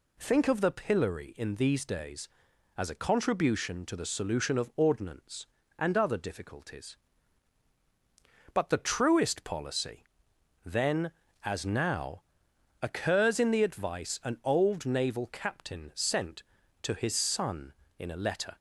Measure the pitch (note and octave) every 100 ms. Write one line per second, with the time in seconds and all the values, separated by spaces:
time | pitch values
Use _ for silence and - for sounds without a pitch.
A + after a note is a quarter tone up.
0 | _ _ - C4+ C#4 A3+ F#3+ - - G#3
1 | A2 E2 C#2+ - A2 G#2 C3+ C#3 - F2+
2 | D2 D2 - _ _ _ _ - F#2 -
3 | - A3+ B3+ G3+ D3 A2 - F2+ F2+ F2
4 | E2 - G2 A#2+ - C3 A#2+ - D#3 D3
5 | F#2+ C#2+ _ - - _ _ - E3+ F#3+
6 | G#3 G#2 - - - D2 - C#2+ - -
7 | _ _ _ _ _ _ _ _ _ _
8 | _ _ _ _ - F#3+ E3+ D3 - -
9 | C4+ E4 - - - D#2 C#2+ - - A1
10 | _ _ _ _ _ _ - G2+ C#3 D#3
11 | E3 _ _ _ G#2+ G2+ G2 A2 F3 G#2
12 | C#2 F2 _ _ _ _ _ _ A#2+ -
13 | D#3+ F#3 A3 A3+ A#3 A3 G#3+ - G2 F2
14 | F2+ - B2 A#2 C3+ D3+ G3 F#3+ B2+ B2+
15 | C3 A#2+ B2 - G3+ - - F2 D#2 -
16 | - G3+ F2 - - _ _ _ - G#2+
17 | A#2 - - - D#3+ E2 C2+ - _ _
18 | F2+ E2+ G#2 - - -